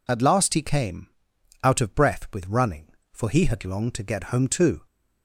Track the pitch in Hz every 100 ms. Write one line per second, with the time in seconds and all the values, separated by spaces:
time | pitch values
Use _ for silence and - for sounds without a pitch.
0 | - 117 135 190 - 165 - 147 110 87
1 | 92 _ _ _ _ _ 135 131 113 -
2 | 139 - - 104 90 113 123 78 78 _
3 | _ - 110 147 175 104 92 95 117 -
4 | 101 101 - 123 131 - 170 78 _ _
5 | _ _